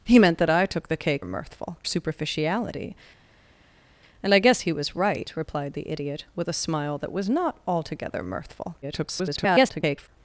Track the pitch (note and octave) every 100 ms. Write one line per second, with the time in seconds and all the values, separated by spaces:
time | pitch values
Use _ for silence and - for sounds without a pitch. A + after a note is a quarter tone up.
0 | - A#3+ F#3 E3 E3 E3 F#3+ E3 - D#3+
1 | - C#3 F2+ F#2 - - - E3+ - F3+
2 | D#3+ - D3+ - D#3 G#3 A3+ C#3 - -
3 | - - _ _ _ _ _ _ _ _
4 | - _ G3 G3 A#3 - - D3 D3 E3
5 | G3+ C3+ - - D#3 D3+ C#3+ C#3+ - D#3
6 | C#3+ D3 - - E3+ D#3+ - D#3+ D3 D3
7 | - F#3 G3 D4 E4+ - - E3+ D#3 -
8 | - - F2+ F#2 - - - E3 C#3 -
9 | D3+ - F#3 D3 D#3 F3 C4 - D3+ C#3
10 | - _